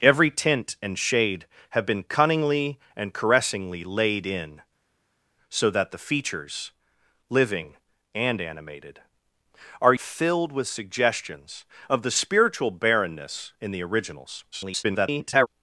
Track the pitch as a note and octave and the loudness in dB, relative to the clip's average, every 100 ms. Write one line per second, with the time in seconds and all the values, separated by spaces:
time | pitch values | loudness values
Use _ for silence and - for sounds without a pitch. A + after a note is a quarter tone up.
0 | C3+ C#3 D#3 - D#3 C3+ - - G2+ F#2 | 8 8 2 2 0 0 -2 -8 -6 -4
1 | - B2 G#2+ F#2 - _ _ A#2 G2+ G2+ | 0 2 2 -2 -12 _ _ -2 0 -2
2 | - - D3+ D#3+ D3 D3 C#3+ C#3+ _ - | -2 2 4 4 0 0 -2 -8 _ -10
3 | G#2 - A2 B2 - G2+ F#2 F2 F2+ G2+ | -10 -2 4 4 4 -6 -6 -8 -6 -2
4 | A2 G#2 F#2+ F#2+ D#2 D2+ _ _ _ _ | 0 0 -4 -6 -8 -16 _ _ _ _
5 | _ _ _ _ _ - A2+ G2 F#2 - | _ _ _ _ _ 0 2 2 -2 -6
6 | - D3 C#3 E2 D2 - - _ _ _ | -4 -4 -2 -8 -10 -12 -12 _ _ _
7 | _ _ _ B2+ B2 F#2+ D2+ - _ _ | _ _ _ 2 2 0 -6 -18 _ _
8 | _ G#2 B2 A2 E2+ D#2 D2+ D2 C#2+ - | _ -4 -2 -2 -6 -10 -14 -16 -18 -20
9 | _ _ _ _ _ _ - - B2 B2+ | _ _ _ _ _ _ -20 4 4 4
10 | - - E3 F3 E3+ C3+ B2 - F#2+ A#2+ | -2 -2 0 0 -2 -4 -4 -8 -8 2
11 | A#2+ A2+ - D2 C#2+ - _ - - B2+ | 2 2 -10 -16 -16 -20 _ -20 -4 -2
12 | A#2+ - - G3+ A#3 - A#2+ F2+ A2+ A2+ | 0 -2 0 2 2 2 -4 0 2 2
13 | F#2 D#2+ C#2 - - _ G#2 F#2+ F2 A2 | 0 -6 -12 -12 -14 _ -8 -6 -2 -2
14 | G2+ D2+ B1+ - _ - F#2+ F#2 A2 G2 | -4 -14 -16 -18 _ -10 -8 -2 0 2
15 | G2 D3 - C3+ B2 _ | 0 0 0 2 2 _